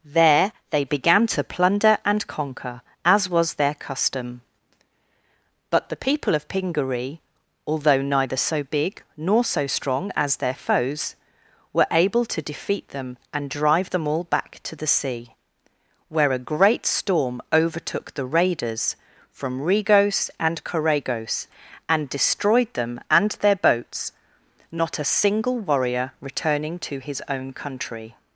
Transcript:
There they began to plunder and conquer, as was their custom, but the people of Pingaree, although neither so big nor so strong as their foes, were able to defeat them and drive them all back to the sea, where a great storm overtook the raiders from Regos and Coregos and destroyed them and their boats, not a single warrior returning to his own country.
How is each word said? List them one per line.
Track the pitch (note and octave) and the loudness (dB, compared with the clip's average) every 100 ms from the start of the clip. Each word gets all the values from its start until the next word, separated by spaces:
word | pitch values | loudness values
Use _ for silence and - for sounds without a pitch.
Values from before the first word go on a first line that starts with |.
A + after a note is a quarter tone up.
There | D3+ D#3 D#3+ D3 G3+ _ _ | 0 4 6 6 2 _ _
they | D3 | -2
began | D#3 C#3+ E3 F#3 A3+ | 0 0 4 4 4
to | - | 0
plunder | - - F3+ G3+ G#3+ G#3+ | -4 2 2 4 4 2
and | G3+ G#3 | 0 -2
conquer, | - - C#3+ B2+ B2+ A#2+ _ _ | -4 -6 -6 -8 -10 -12 _ _
as | E3+ G3+ F#3 | 2 4 4
was | F3 E3 | 2 0
their | - C#3+ | 0 -2
custom, | C#3+ - C3 - C3 B2 B2 _ _ _ _ _ _ _ _ _ _ _ _ _ | -2 -8 -4 -4 -4 -8 -10 _ _ _ _ _ _ _ _ _ _ _ _ _
but | E3 - | 0 0
the | |
people | D3+ - D4 - | -4 -2 0 0
of | D#3 - | 0 0
Pingaree, | G3 F3+ D#3 C3 B2 C3 D#3+ _ _ _ _ - | -4 -2 -2 -2 -2 -4 -10 _ _ _ _ -4
although | D#3 D3 C3+ | 2 4 4
neither | C#3 C#3 C3+ | 4 0 0
so | C3 - D#3 | -2 -2 -2
big | C#3+ D3 D3 - _ | -2 -2 -2 -6 _
nor | - D#3+ A3 | -6 2 2
so | A#3+ E3+ C#3 | 2 -2 -2
strong | - C#3+ C3 F#3 | -2 -2 -2 -2
as | - C#3+ - | -4 -2 -2
their | B2+ | -4
foes, | C3 - G3 B2 D3+ - - _ _ _ _ _ | -4 0 0 0 -4 -8 -10 _ _ _ _ _
were | E3 - | 0 2
able | D#3+ F#3+ A#3 | 4 2 2
to | A#3 - | 0 -4
defeat | D3 D3 - G3+ _ | -6 -10 -4 -4 _
them | C#3 B2+ B2+ _ | -8 -8 -12 _
and | D3 C#3+ | -6 -6
drive | D3 D3+ E3 F#3+ | 0 2 2 2
them | F3+ D3+ | -2 0
all | D#3+ | -2
back | E3+ D3+ - - | 0 -2 -2 -14
to | - | -12
the | D3+ D#3 | -6 -2
sea, | - C3+ A#2+ A#2+ _ _ _ _ _ _ _ _ | -2 -2 -6 -10 _ _ _ _ _ _ _ _
where | D#3 C#3+ | 0 2
a | C3 | 0
great | B2 D3+ G3 A#3+ - | -2 2 4 4 -2
storm | - - F3 C3 B2 - | -4 0 0 0 -4 0
overtook | D#3+ E3 D#3+ - - - | 2 2 -4 -6 -8 -8
the | - | -8
raiders | C3 D#3+ F#3 E3+ A#2 A2+ - - _ _ _ | 0 2 2 0 -4 -4 -6 -6 _ _ _
from | - C3 B2+ | -8 -6 -4
Regos | D3+ G#3 G3+ G3+ G3+ - - - | 0 0 4 4 4 -2 -6 -2
and | D#3+ E3 | -2 -2
Coregos | - E3 D#3 D3+ C3 A#2 A2 - - - - - - | -4 -2 2 0 0 -4 -4 -8 -8 -20 -20 -20 -2
and | D#3+ C#3+ | -2 0
destroyed | C#3 - - G3+ A#3 A#3 | -2 -2 0 2 2 2
them | - A#2+ A#2+ - | -4 -4 -6 2
and | D#3+ G#3 | 2 2
their | - G#3 | 2 2
boats, | G3 D#3+ A#2+ - - - _ _ _ _ _ _ | 4 2 2 -4 -10 -10 _ _ _ _ _ _
not | E3 E3 - | -4 -4 -2
a | |
single | C#3+ - G3+ G#3+ A3+ B3+ | -2 0 2 2 0 -2
warrior | F3+ C#3 B2+ B2 C3 _ | 0 0 2 -2 -4 _
returning | C#3 - D#3+ D3 D3+ F3 | -10 -4 -2 -2 -2 -8
to | - C#3 | -8 -8
his | C#3+ C#3 - | -6 -8 -6
own | C3+ C3 | -6 -6
country. | C3 C#3 C3 - A2+ A2+ - _ | -8 -10 -8 -8 -8 -12 -18 _